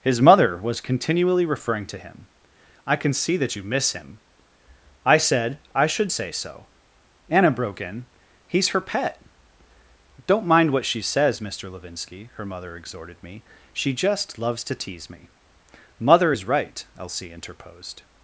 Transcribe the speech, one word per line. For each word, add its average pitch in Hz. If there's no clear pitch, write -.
His 123
mother 135
was 113
continually 175
referring 117
to -
him 95
"I 143
can 147
see 170
that 139
you 101
miss 123
him," 76
I 147
said 131
"I 139
should 196
say 92
so," -
Anna 175
broke 117
in. 104
"He's 185
her 190
pet." -
"Don't 202
mind 165
what 131
she 110
says, 135
Mister 98
Levinsky," 92
her 107
mother 90
exhorted 85
me. 95
"She -
just 185
loves 117
to -
tease 87
me." 82
"Mother 160
is 120
right," 110
Elsie 90
interposed. -